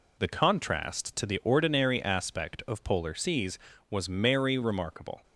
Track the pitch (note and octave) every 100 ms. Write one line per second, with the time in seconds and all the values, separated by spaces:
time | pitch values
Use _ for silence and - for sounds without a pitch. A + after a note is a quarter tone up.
0 | _ _ F#2+ - - - - D#2 D2+ -
1 | - - G2+ F#2+ A2 C3+ D#3+ C#3+ C3 B2
2 | G2 F#2+ - - D2+ - - A2 - F#2+
3 | E2 D#2 - D#3 F#2 - - - _ G2+
4 | F2+ F#2 A#2 C3+ C3+ C3 A2+ G2 E2 -
5 | - - _